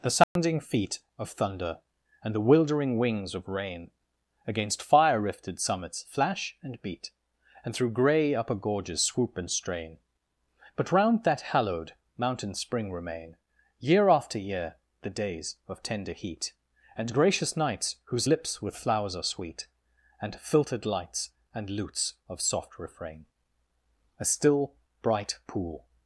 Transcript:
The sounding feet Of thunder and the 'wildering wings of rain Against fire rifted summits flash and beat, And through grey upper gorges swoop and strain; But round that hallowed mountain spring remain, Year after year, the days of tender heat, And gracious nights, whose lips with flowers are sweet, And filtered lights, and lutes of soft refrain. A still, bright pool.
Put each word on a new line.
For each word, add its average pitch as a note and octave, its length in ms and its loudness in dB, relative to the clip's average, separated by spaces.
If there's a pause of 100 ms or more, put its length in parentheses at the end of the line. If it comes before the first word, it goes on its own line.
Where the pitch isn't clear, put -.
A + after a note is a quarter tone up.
The C3 80 -2
sounding E3 500 4
feet - 400 -2 (200)
Of A2 100 -6
thunder F#2 500 -2 (440)
and A2 100 -2
the G#2+ 80 2
'wildering C#3+ 560 4
wings A2 380 0
of F#2 120 -6
rain F#2+ 440 -6 (560)
Against G#2 340 -2
fire D3 380 6
rifted G2 400 -4
summits F2+ 440 -4
flash - 600 -4
and B2+ 180 -12
beat, - 300 -10 (540)
And A#2 100 -4
through B2 160 0
grey C#3+ 420 4
upper A#2 220 0
gorges G2 460 -4
swoop - 360 -2
and F2+ 140 -6
strain; E2 480 -6 (800)
But D#3 160 0
round A3 320 4
that D#3 160 2
hallowed F#2+ 540 -2 (200)
mountain B2 380 -2
spring G#2+ 400 -4
remain, E2 420 -8 (420)
Year F#3 300 4
after D3 320 4
year, F#2+ 380 -4 (240)
the G#2 80 -6
days F#2+ 480 -6 (100)
of - 160 -10
tender F#2+ 300 -6
heat, - 400 -8 (420)
And A#2 180 -4
gracious D#3+ 440 4
nights, C3+ 480 -2
whose A#2+ 240 0
lips - 340 2
with G2+ 160 -6
flowers G#2 400 -2
are E2+ 60 -6
sweet, - 440 -8 (540)
And G#2 140 -6
filtered C#3 500 0
lights, F#2+ 460 -4 (240)
and G#2+ 160 -6
lutes G2+ 440 -4 (140)
of F2+ 100 -8
soft - 400 -4
refrain. D#2+ 460 -12 (960)
A - 80 -4
still, C#3+ 480 2 (260)
bright G#2+ 460 0
pool. E2+ 400 -6 (200)